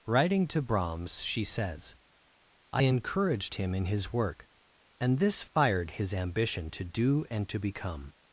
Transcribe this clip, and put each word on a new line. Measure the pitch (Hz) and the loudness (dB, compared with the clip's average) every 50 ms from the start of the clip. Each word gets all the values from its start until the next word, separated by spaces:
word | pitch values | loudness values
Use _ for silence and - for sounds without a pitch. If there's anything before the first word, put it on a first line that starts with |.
| _ | _
Writing | - 113 127 151 180 196 196 185 | 2 4 4 4 4 4 2 2
to | 151 - 160 | 2 0 -2
Brahms | 139 113 113 98 90 85 82 82 85 82 - - | 0 2 2 2 2 0 -2 -4 -6 -6 -6 -6
she | - - - - 104 | -4 -4 -2 -2 -2
says: | - - - 104 92 76 76 - - - - _ _ _ _ _ _ _ _ _ _ _ _ _ _ - | 0 -2 -2 -2 -4 -6 -10 -12 -16 -16 -18 _ _ _ _ _ _ _ _ _ _ _ _ _ _ 0
"I | 139 | 2
encouraged | 139 131 127 123 - - - 190 202 185 139 101 - - - | 4 4 4 2 0 -2 -2 0 0 2 0 0 -2 -4 -2
him | - 98 92 92 | -2 -2 0 0
in | 95 95 | 0 0
his | 87 104 104 95 - | 0 0 0 -2 -2
work, | - 120 113 90 - - - _ _ _ _ _ _ _ _ _ _ _ | 0 0 0 0 -2 -8 -16 _ _ _ _ _ _ _ _ _ _ _
and | 127 127 127 135 | 2 2 4 4
this | 196 208 202 - | 4 2 2 0
fired | - - _ 156 143 123 98 90 85 80 | -2 0 _ 4 4 4 4 2 0 -4
his | - - 104 92 | -4 -4 -2 -2
ambition | 98 92 92 92 87 110 117 113 - 95 82 80 | 0 -2 -2 -2 0 0 0 0 -2 -4 -6 -8
to | - - 98 | -8 -8 -8
do | 87 - 113 117 131 143 151 156 - | -6 -2 0 2 2 2 0 0 -2
and | 117 107 101 - | -4 -4 -2 -2
to | - 107 | -4 -2
become. | 101 101 98 - - 92 82 73 69 71 - _ _ _ | -2 -4 -4 -4 -6 -6 -6 -6 -10 -12 -16 _ _ _